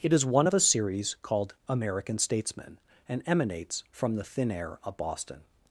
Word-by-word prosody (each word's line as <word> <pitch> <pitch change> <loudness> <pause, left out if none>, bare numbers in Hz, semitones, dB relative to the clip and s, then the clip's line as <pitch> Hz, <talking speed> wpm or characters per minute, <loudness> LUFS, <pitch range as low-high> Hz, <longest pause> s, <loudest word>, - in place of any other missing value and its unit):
It 165 0 +2
is 155 -5 +6
one 135 +6 +5
of 185 - +4
a 195 - +5
series 105 - +4
called 100 -2 -2
"American 110 -4 -2
Statesmen," 110 0 -1 0.3
and 125 0 -4
emanates 110 - -1
from 120 -4 -2
the 100 -2 -4
thin 125 -1 -2
air 85 -5 -7
of - - -10
Boston. - - -6
110 Hz, 180 wpm, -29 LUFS, 100-135 Hz, 0.3 s, is